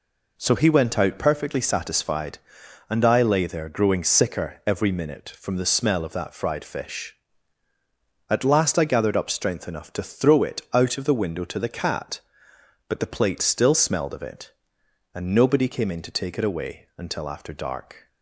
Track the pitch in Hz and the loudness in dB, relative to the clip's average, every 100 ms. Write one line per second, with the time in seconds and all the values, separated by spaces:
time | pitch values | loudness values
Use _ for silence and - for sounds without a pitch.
0 | _ _ _ _ - 120 160 151 120 113 | _ _ _ _ 2 4 6 6 4 2
1 | 98 - 147 147 143 131 - - - - | 0 4 2 2 -2 -2 0 -2 -2 -4
2 | - 76 76 - _ - - - _ 110 | -2 -4 -6 -10 _ -20 -20 -20 _ 2
3 | 117 123 117 98 85 82 80 82 101 92 | 4 6 4 2 0 -4 -8 0 2 2
4 | 85 - 120 - 80 - - 98 104 90 | 2 2 2 0 -6 -4 -4 0 0 -2
5 | 78 69 - - - 92 90 - 113 90 | -6 -10 -16 -14 -6 -4 -2 0 0 0
6 | 80 92 80 - 90 76 - 71 - - | -2 -6 -8 -6 -4 -4 -8 -10 -10 -12
7 | - _ _ _ _ _ _ _ _ _ | -12 _ _ _ _ _ _ _ _ _
8 | _ _ _ 107 131 147 156 - 151 120 | _ _ _ 0 4 4 4 0 2 2
9 | 110 98 - - 98 87 - 80 - - | 2 0 -2 -4 -4 -4 -8 -10 -8 -8
10 | 95 - 139 151 87 - _ 123 127 - | -8 0 4 6 4 -4 _ 2 2 0
11 | 139 127 90 82 87 104 113 - 175 95 | -2 0 -2 -4 -6 -4 -6 -2 -2 -2
12 | - - _ _ _ _ _ _ _ - | -6 -14 _ _ _ _ _ _ _ -4
13 | 113 - 104 - - - 123 160 - 87 | -4 0 0 0 -4 2 2 4 0 -2
14 | 71 - - - - _ _ _ _ _ | -4 -8 -10 -12 -20 _ _ _ _ _
15 | _ 90 90 104 127 135 127 - 104 85 | _ -8 0 4 4 4 0 -2 -4 -4
16 | - - 92 87 107 85 67 - _ - | -8 -6 -6 -2 -2 -2 -8 -10 _ -14
17 | 85 - 76 71 - 76 69 64 - - | -8 -6 -6 -8 -12 -8 -6 -8 -12 -20
18 | _ _ | _ _